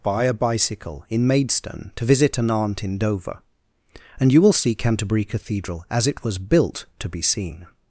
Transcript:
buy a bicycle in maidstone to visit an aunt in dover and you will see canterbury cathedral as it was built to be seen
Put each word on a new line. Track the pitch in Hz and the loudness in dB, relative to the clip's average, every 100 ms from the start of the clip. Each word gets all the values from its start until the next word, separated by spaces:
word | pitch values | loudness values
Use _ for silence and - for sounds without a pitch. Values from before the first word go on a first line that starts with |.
buy | 104 101 | -2 0
a | 127 | 0
bicycle | 113 120 117 - 104 85 73 - | 0 0 0 -2 -4 -10 -12 -4
in | 113 123 | 0 2
maidstone | 139 131 - - - - | 2 2 -4 -6 -12 -12
to | - | -4
visit | 117 135 143 - | 2 4 2 0
an | 113 | 0
aunt | 110 107 101 | 0 -2 -4
in | 98 98 | -6 -2
dover | 107 101 - - _ _ _ _ _ - - - | -2 -2 -6 -12 _ _ _ _ _ -20 -20 0
and | 131 | 6
you | 143 | 8
will | 202 | 6
see | - 127 | 4 0
canterbury | 110 117 110 98 110 | 0 0 0 0 -2
cathedral | 101 104 - 104 92 85 - | -2 -6 -4 -6 -6 -10 -4
as | 117 117 | -2 -2
it | - | -2
was | 117 92 | -6 -6
built | 95 170 98 - - _ | 2 2 2 -4 -16 _
to | - | -10
be | 85 | -4
seen | - - 90 82 87 _ _ | -4 -4 -6 -10 -18 _ _